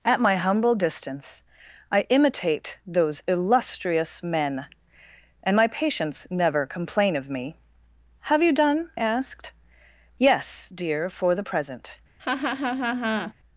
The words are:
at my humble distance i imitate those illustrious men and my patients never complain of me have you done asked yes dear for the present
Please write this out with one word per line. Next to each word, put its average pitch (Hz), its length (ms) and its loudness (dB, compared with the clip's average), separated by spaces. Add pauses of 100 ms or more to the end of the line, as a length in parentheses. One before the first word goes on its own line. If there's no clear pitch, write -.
at 233 160 2
my 208 160 4
humble 202 380 2
distance 156 680 -4 (480)
i 202 180 2
imitate 247 800 2
those 165 400 0
illustrious 180 960 0
men 147 420 -2 (760)
and 190 120 0
my 226 120 4
patients 226 640 -4
never 160 340 0
complain 175 540 -2
of 135 120 -8
me 135 280 -6 (600)
have 302 220 2
you 339 120 4
done 302 400 2
asked 226 560 -2 (680)
yes 240 520 2
dear 170 400 -4
for 180 240 2
the 196 80 -2
present 139 560 -6 (1600)